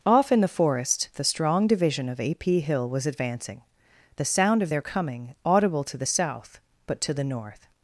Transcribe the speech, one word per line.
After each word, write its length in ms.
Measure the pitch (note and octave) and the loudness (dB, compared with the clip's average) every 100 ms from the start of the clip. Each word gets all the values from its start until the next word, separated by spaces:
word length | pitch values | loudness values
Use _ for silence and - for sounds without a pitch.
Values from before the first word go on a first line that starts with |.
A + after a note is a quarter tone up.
Off 280 | G3 B3 C4+ | 6 4 6
in 100 | A#3+ | 4
the 60 | G#3 | 2
forest 640 | - D#3+ B2+ C3+ - - | 2 2 2 -2 -4 -4
the 100 | - | -4
strong 440 | C#3+ - D#3 F3 G#3+ | -4 0 0 2 2
division 420 | G#3 E3+ C#3 B2+ | 2 2 0 -6
of 100 | B2+ | -4
A. 140 | B2 | -4
P. 260 | E3 - F3+ | -2 0 0
Hill 300 | D3 C#3 B2 | 0 -2 -2
was 160 | C3 | -2
advancing, 560 | C#3 C3 B2 A#2+ - A2 _ _ _ _ _ | -4 -4 -6 -6 -10 -14 _ _ _ _ _
the 100 | - | -6
sound 380 | C#3+ - F#3+ A3+ | -2 2 4 4
of 80 | F3 | 2
their 120 | D3+ | -2
coming 560 | - G3 D#3+ A#2+ A#2+ - | -2 -4 -4 -6 -14 -6
audible 420 | E3 G3 G3+ D#3 | 2 4 4 0
to 120 | C#3 C3 | -6 -6
the 100 | |
South 540 | C3 - E3 A#2 - - _ _ | -2 0 -2 -4 -14 -20 _ _
but 160 | - - | -8 -4
to 120 | - | -4
the 100 | C#3+ | -2
North. 460 | C#3 B2 G#2 - _ _ | -4 -4 -10 -16 _ _